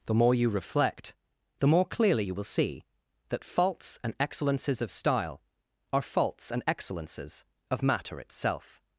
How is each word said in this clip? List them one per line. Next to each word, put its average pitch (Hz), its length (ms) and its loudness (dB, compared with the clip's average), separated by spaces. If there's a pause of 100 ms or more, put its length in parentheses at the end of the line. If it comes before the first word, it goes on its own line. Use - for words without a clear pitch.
The 113 80 0
more 117 200 6
you 120 160 4
reflect, 107 640 -2 (460)
the 139 80 4
more 170 180 6
clearly 180 380 2
you 92 160 -2
will 98 80 -4
see 95 440 -2 (440)
that - 160 -4
faults - 580 -2
and 113 160 -4
excellences 139 640 0
of 110 100 -2
style 95 500 -2 (520)
are 135 80 2
faults - 500 -2
and 120 160 -4
excellences 80 800 -4 (260)
of 127 120 -2
matter 110 360 -2
itself. - 640 -4 (180)